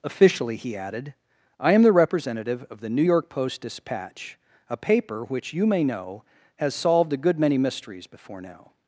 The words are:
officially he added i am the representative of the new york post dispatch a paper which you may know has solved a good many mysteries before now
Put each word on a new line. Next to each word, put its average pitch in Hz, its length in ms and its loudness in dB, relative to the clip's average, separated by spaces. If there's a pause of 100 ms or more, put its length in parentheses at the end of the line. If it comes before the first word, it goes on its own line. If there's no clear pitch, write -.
officially 139 520 4
he 110 200 -10
added 104 380 -10 (460)
i 156 140 2
am 220 100 8
the 226 80 8
representative 123 760 0
of 104 120 -14
the 113 80 -6
new 127 140 0
york 170 280 2
post 131 320 -6
dispatch - 760 -12 (300)
a 120 80 -6
paper 117 480 -2
which 131 280 -8
you 185 140 0
may 190 160 2
know 101 400 -4 (340)
has 143 180 -2
solved 170 380 2
a 139 40 -2
good 160 220 0
many 147 200 2
mysteries 117 480 -4
before - 340 -18
now 87 300 -20 (160)